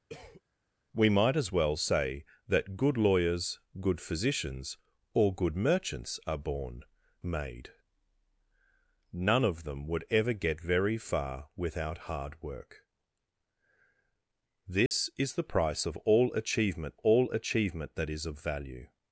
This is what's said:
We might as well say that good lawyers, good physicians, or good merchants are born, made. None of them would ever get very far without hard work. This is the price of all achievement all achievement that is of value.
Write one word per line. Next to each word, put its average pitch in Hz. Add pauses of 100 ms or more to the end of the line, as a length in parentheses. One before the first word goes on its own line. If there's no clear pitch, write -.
(920)
We 110
might 110
as 101
well 76
say 69 (240)
that 95
good 131
lawyers, 90 (180)
good 92
physicians, 80 (360)
or 104
good 85
merchants 104
are 78
born, 69 (400)
made. 71 (1400)
None 104
of 80
them 73
would 82
ever 110
get 80
very 90
far 69
without 80
hard 73
work. 65 (1800)
This 95
is 135
the 165
price 80
of 80
all 117
achievement 92
all 117
achievement 82
that 80
is 78
of 76
value. 67 (240)